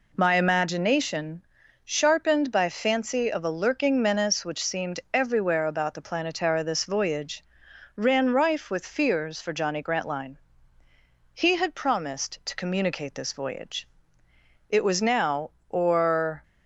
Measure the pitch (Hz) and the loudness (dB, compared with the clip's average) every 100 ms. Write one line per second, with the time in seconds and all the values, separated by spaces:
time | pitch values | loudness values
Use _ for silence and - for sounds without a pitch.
0 | _ - 180 180 180 180 180 175 190 285 | _ 2 4 4 4 4 2 0 2 2
1 | - 156 156 170 _ _ - _ - - | 0 -6 -6 -12 _ _ -20 _ -6 2
2 | 294 320 320 302 277 208 175 - 220 226 | 4 4 4 2 2 2 0 0 -2 0
3 | 220 254 240 - 165 160 214 262 285 269 | -2 -2 0 -2 -2 0 0 2 2 2
4 | 220 202 208 - 170 160 - 185 180 175 | 2 2 0 -2 -4 -6 -6 -4 -6 -8
5 | _ 254 247 240 185 165 156 156 151 156 | _ -2 2 0 2 2 0 0 -4 -6
6 | - 170 160 - 170 160 160 160 - 202 | -6 -6 -4 -2 0 0 0 -4 -2 -2
7 | 196 147 147 - _ _ - - - - | 0 -2 -6 -14 _ _ -20 -20 -18 -2
8 | 226 262 262 247 320 302 - 185 - - | 2 4 2 2 2 0 -4 -6 -6 -2
9 | 285 170 160 160 - 160 151 151 151 165 | 0 0 -2 -8 -8 -4 -2 -2 -2 -4
10 | - 143 135 139 _ - - _ - _ | -2 -8 -8 -16 _ -20 -20 _ -20 _
11 | _ _ _ - 339 359 359 - 277 220 | _ _ _ 0 2 2 0 -2 0 0
12 | 147 135 - - - - 180 185 190 - | -2 -6 -8 -10 -12 -6 -4 0 -2 -2
13 | 143 - 127 - 135 - - - - _ | -8 -6 -8 -6 -8 -8 -10 -12 -12 _
14 | _ _ _ _ _ _ _ 214 202 185 | _ _ _ _ _ _ _ 2 2 2
15 | 220 240 160 143 156 _ _ 180 175 170 | 2 2 2 0 -6 _ _ 0 4 4
16 | 165 160 160 156 _ _ | 4 2 0 -4 _ _